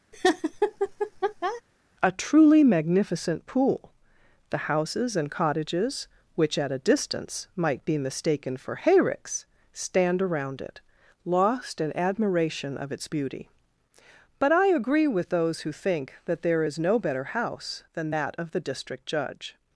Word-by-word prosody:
A - - +4
truly 305 0 +8
magnificent 175 - +2
pool! 265 0 0 0.6
The - - -3
houses 160 +9 -1
and 150 -3 -1
cottages, 170 - -1 0.3
which 155 -1 +2
at 140 -3 -1
a 135 - -3
distance 240 - 0
might 155 -8 -1
be 155 -3 0
mistaken 135 -1 -2
for - - -9
hayricks, 350 +4 +3 0.3
stand 180 0 +1
around 140 -7 -3
it, - - -12 0.4
lost 190 +5 +1
in 150 -2 -3
admiration 175 - 0
of 140 0 -8
its - - -7
beauty. 140 -4 -6 0.9
But 280 +3 +4
I 365 +4 +6
agree 305 - +3
with 180 -11 -1
those 165 -2 0
who 155 - -5
think 150 -3 -3
that 170 -2 -3
there 165 -2 +2
is 155 +1 -3
no 200 +8 +3
better 130 - -2
house 230 - -5
than 160 -2 -5
that 155 -3 -2
of 170 -1 -7
the 185 - -2
district 135 -6 -8
judge. - - -5
170 Hz, 135 wpm, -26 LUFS, 150-210 Hz, 0.9 s, truly